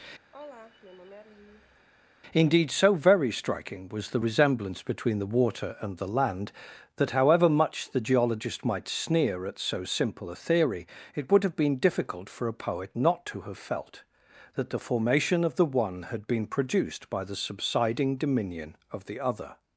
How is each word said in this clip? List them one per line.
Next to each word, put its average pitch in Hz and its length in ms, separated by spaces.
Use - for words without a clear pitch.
Indeed 160 380
so 202 240
very 165 380
striking 92 580
was 107 220
the 120 80
resemblance 113 640
between 110 360
the 101 80
water 110 540
and 98 180
the 92 100
land, 104 440
that, 139 120
however 160 400
much 151 400
the 131 100
geologist 117 640
might 101 240
sneer 107 580
at 104 120
so 92 260
simple 104 460
a 87 60
theory, 139 500
it 139 160
would 196 120
have 180 120
been 147 220
difficult 131 520
for - 180
a 113 120
poet 95 340
not 151 320
to 92 160
have 98 160
felt, - 440
that 127 140
the 117 100
formation 135 680
of 160 100
the 180 100
one 107 380
had 107 240
been 113 200
produced 131 640
by 98 160
the 95 120
subsiding 120 800
dominion 95 600
of 98 140
the 117 160
other. 107 360